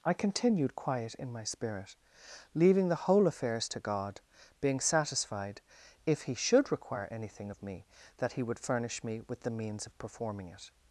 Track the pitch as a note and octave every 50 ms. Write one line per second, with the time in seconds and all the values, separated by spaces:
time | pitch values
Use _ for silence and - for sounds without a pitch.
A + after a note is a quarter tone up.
0 | _ E3 F3+ - - G3+ - - - B3 A3 F3 C#3 B2+ - - - D3+ C3 B2
1 | A2+ A2+ - - C#3 B2+ A#2 A2+ G#2+ - - _ A#2+ A2+ G#2+ F#2+ F#2 - - _
2 | _ _ _ - - - - - - _ _ D#3 E3+ F#3 F#3+ G3 F#3+ F3 E3+ -
3 | - - F#3 G#3 G3+ E3 - - - A#2+ A2+ A2+ - - - A2 - G#2+ G#2 G2
4 | G2 G2+ G2+ - _ _ _ - - - _ _ - C#3 C#3 C3+ - - E3+ D#3+
5 | D3 - C#3 - - - A2 G2+ G2 G2+ G2+ - _ _ - - - - - _
6 | _ D#3+ D3+ - - - B2+ - - - A#3 C4+ C#4+ - - - - - B2+ A2+
7 | G2+ - A2+ A2+ A2 G#2 - - G#2 G2+ G2+ _ G2+ G2 F#2+ E2 - _ _ -
8 | - - _ - C3 A#2+ - C3 B2 A2+ A#2 - - - C3 A#2+ A#2 A#2 - -
9 | - A#2 A2 A2+ A2 - B2 - - A#2+ A#2 A2+ A2 A2 G#2 G#2 - A#2 _ _
10 | - A2 - - A#2 A2 G#2 G2+ F#2 F2 F2+ - - - _ _ _ _